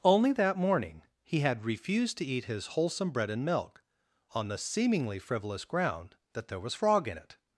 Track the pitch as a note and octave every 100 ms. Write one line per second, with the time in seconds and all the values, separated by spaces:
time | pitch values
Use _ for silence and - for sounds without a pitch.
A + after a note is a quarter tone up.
0 | F#3 G3+ B3+ C4 F#3+ F#3 F#3 F3 F2 D#2
1 | _ _ _ D#3+ C#3+ A#2 A2 G#2+ - G#3+
2 | A#3+ - C3+ B2+ - G#2+ - - E3+ -
3 | F#3 B2 G#2 A2 D3 D#3+ F2+ - _ _
4 | _ _ _ A2+ G#2 G2+ - - A#3+ G3+
5 | A#2 G2 - A#2 G#2 G2 - E3+ E3+ E2
6 | F2+ _ _ - - G2 A2+ - G#3+ G#3
7 | C#3+ D#2+ - - _